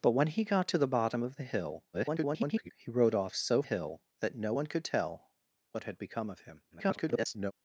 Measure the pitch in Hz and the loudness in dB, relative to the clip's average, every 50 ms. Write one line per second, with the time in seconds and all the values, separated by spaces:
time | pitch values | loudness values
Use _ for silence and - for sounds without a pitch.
0 | - 131 117 131 147 156 156 220 214 - 208 190 180 - - 160 143 131 127 120 | 6 6 6 6 2 2 2 -2 0 2 2 2 2 2 2 2 2 4 4 2
1 | 113 113 - 120 120 123 135 - 131 123 - 104 85 76 78 82 _ _ - 90 | 2 2 0 -2 -2 -4 -4 -8 -8 -2 -2 -2 -2 -2 -6 -8 _ _ -4 -4
2 | 110 143 160 160 156 143 151 156 - 147 208 220 - - _ _ - 123 117 123 | -2 -2 0 0 0 0 0 0 0 0 0 -4 -4 -8 _ _ -12 -2 4 4
3 | 120 113 110 101 95 95 - - - - 120 127 143 - 113 92 80 76 80 - | 4 6 6 2 0 0 -4 -6 0 2 2 2 4 2 -2 -2 -2 -4 -8 -10
4 | _ _ _ _ - 104 - 120 107 107 113 131 151 151 - 170 160 - - 113 | _ _ _ _ -4 -4 -2 -2 -2 0 0 -2 -2 -2 -4 -4 -4 0 0 0
5 | 85 82 85 - _ _ _ _ _ _ _ _ _ _ - 110 - 113 92 _ | 0 0 -4 -10 _ _ _ _ _ _ _ _ _ _ -10 -8 -8 -8 -8 _
6 | 104 - - 117 110 107 92 - - - 80 76 _ _ - 82 - 196 - - | -10 -8 -6 -6 -6 -6 -8 -12 -16 -20 -20 -20 _ _ -16 -2 -2 -2 0 0
7 | - 160 - - 554 - - 107 98 98 - _ | -2 -2 0 0 0 -2 -2 -4 -4 -4 -4 _